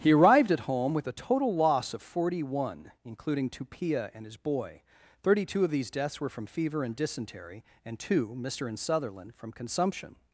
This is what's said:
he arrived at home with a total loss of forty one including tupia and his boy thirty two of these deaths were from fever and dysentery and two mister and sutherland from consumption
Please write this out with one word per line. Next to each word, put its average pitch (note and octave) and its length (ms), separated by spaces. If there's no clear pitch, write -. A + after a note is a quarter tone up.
he D#3 120
arrived G3+ 380
at D#3 100
home C3+ 340
with D3+ 100
a B2+ 60
total C4 420
loss D#3 400
of A2 80
forty F3 400
one C3 500
including C3 460
tupia C3+ 640
and A2 100
his G#2+ 100
boy G#2+ 460
thirty G3+ 240
two G3 180
of F3 60
these C#3 220
deaths C#3 280
were C3+ 100
from A2 180
fever D#3 380
and A#2 120
dysentery G#2 720
and A2+ 160
two A#2+ 340
mister C3 320
and A2 140
sutherland A2+ 560
from A2+ 160
consumption - 640